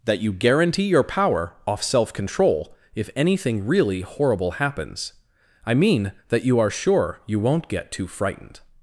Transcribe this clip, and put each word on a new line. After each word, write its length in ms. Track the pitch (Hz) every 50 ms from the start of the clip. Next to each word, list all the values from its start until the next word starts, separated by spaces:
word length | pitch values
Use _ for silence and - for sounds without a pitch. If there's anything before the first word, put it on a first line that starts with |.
| _
"That 140 | 113 107 90
you 140 | 110 110 95
guarantee 540 | 90 117 120 131 151 175 175 160 - 196
your 160 | 202 180 143 123
power 520 | - - 190 202 180 113 82 85 85 - - -
off 160 | - 104 - -
self 280 | - - 123 110 -
control 640 | - - 98 95 - - 190 165 92 76 78 - - _ _ _ -
if 140 | 110 107 - -
anything 500 | 127 147 180 196 185 - 135 113 104 98
really 360 | 113 170 202 151 104 95 92
horrible 500 | 92 - - - 147 135 110 87 92 90
happens. 640 | 85 - 143 143 143 - 76 50 - - - - _ _ _ _ _ _ _ _ _ _ -
I 80 | 113 120
mean 400 | 135 180 226 185 113 98 98 - - _ _
that 160 | 120 117 110
you 140 | 127 123 117
are 120 | 110 104
sure 480 | - - - 185 196 170 98 82 - - _
you 120 | - 107 104
won't 300 | 104 123 151 165 - -
get 220 | - 87 - -
too 160 | - - 95
frightened." 540 | - - - 101 98 - - - 53 - - - _ _ -